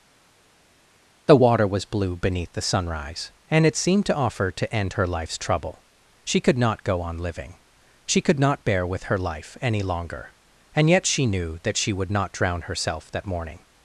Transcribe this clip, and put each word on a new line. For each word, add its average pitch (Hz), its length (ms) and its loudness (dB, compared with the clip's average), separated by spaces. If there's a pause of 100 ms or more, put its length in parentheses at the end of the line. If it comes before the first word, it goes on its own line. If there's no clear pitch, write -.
(1300)
The 147 100 10
water 117 300 6
was 95 180 -2
blue 95 320 -2
beneath 90 360 -2
the 110 80 -6
sunrise, 80 720 -4 (200)
and 160 160 4
it 151 100 2
seemed 190 300 2
to - 80 0
offer 107 360 0
to - 240 -6
end 98 200 -2
her 95 120 0
life's 82 320 -6
trouble. - 460 -4 (400)
She - 160 0
could 147 180 2
not 117 240 0
go 90 180 0
on 85 180 -6
living. 85 380 -8 (500)
She - 140 2
could 160 180 2
not 139 260 2
bear 92 220 2
with 92 180 -4
her 104 140 0
life 82 420 -6
any 110 220 -2
longer, 85 500 -6 (420)
and 156 140 6
yet 185 160 4
she 139 220 0
knew 85 360 -2
that 104 140 -2
she - 160 -2
would 92 180 -2
not 101 220 -2
drown 90 300 -2
herself - 480 -6
that 92 160 -6
morning. 82 380 -8 (200)